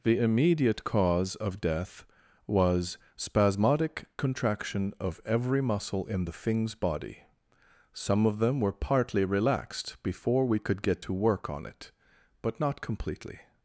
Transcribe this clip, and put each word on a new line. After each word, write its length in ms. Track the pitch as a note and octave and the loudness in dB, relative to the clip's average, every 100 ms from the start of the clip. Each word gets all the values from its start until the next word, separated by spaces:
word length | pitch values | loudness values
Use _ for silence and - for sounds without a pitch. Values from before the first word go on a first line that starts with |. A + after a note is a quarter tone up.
"The 140 | A#2 A#2 | 4 4
immediate 640 | A2+ A2+ E3 D#3+ B2 G#2+ | 4 4 4 4 2 0
cause 520 | - A2 F2+ F2 F#2+ | 0 2 4 2 0
of 260 | - G2+ F#2+ | -4 -6 -2
death 460 | E2+ D#2+ F#2 - - _ _ _ - | -2 -2 -4 -12 -20 _ _ _ -2
was 500 | G2+ F2+ F2+ F2 - _ | 2 4 2 -2 -10 _
spasmodic 880 | - - G#2+ G2+ G2+ A2 D3+ D#3 - - - | -14 -2 4 4 4 2 2 -2 -6 -14 -4
contraction 800 | C3+ B2+ A#2 G#2 - G2+ G2 - | -4 0 -2 -2 -4 -2 -2 -2
of 220 | F#2 E2+ | -6 -6
every 360 | - A#2 B2 C3+ | -2 -2 0 0
muscle 460 | C3 G#2 - G2 - | 0 -2 -2 -4 -2
in 180 | F#2+ | -2
the 80 | E2+ | -4
thing's 420 | - - A2 A2 | -4 -2 0 -2
body; 500 | - F2+ D2+ A1+ - _ _ _ _ _ _ _ | -2 -2 -2 -8 -14 _ _ _ _ _ _ _
some 340 | - - G2+ A2 | -10 0 2 2
of 140 | G#2+ | 2
them 220 | A2+ C#3 | 0 0
were 100 | G2+ | -2
partly 540 | - - C3+ A#2+ G2+ F#2+ | -2 0 0 2 0 2
relaxed 760 | G2 A#2 B2+ - - - - | 2 2 0 -4 -12 -14 -8
before 440 | G2 F2+ - B2+ C3 | -8 -4 -2 0 2
we 120 | G#2+ | 0
could 240 | - F#2+ | 0 -2
get 220 | - F2 | 0 -2
to 140 | - | -2
work 360 | F#2+ A2 G2 - | 2 2 2 -4
on 160 | D2 | -8
it, 260 | A1+ - - _ _ _ _ _ | -10 -16 -20 _ _ _ _ _
but 180 | A2+ - | -6 -2
not 220 | D3 C#3 | -4 -4
completely. 580 | - G#2+ - - - - - _ | -6 -6 -6 -8 -12 -16 -20 _